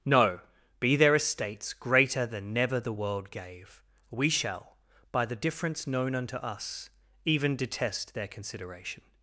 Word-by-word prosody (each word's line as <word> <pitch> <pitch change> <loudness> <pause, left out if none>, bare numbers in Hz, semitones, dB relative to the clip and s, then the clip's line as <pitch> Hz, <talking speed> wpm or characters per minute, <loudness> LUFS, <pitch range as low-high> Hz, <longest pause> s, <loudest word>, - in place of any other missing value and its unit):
No, - - +6 0.4
be 125 +3 +5
their 150 0 +8
estates 150 -9 0
greater 130 0 +4
than 105 -3 -8
never 125 +2 +2
the 120 -1 -5
world 100 -2 -5
gave, 90 0 -14 0.3
we 135 +6 +1
shall 155 -1 -1 0.3
(by 120 -1 +2
the 125 +2 -6
difference 160 +4 -3
known 130 -1 -1
unto 125 -2 -4
us) - - -7 0.4
even 145 -3 +2
detest 130 -1 -3
their 105 -4 -6
consideration. 90 -4 -10
125 Hz, 145 wpm, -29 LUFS, 105-145 Hz, 0.4 s, their